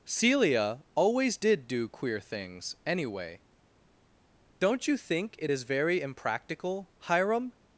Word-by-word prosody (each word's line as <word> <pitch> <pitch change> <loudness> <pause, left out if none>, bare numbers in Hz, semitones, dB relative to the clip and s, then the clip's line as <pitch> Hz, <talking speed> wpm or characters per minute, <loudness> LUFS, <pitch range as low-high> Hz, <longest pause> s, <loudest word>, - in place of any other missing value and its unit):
Celia 155 - +4
always 245 +1 +4
did 210 - +3
do 120 -2 -2
queer 115 -1 -4
things, 95 -4 -8
anyway. 105 - -3 1.2
Don't 240 +10 +2
you 290 -2 +3
think 200 -1 -3
it 155 -2 -1
is 140 -3 0
very 150 +8 +1
impractical, 175 +7 -5
Hiram 220 +8 +1
165 Hz, 115 wpm, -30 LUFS, -, 1.2 s, Celia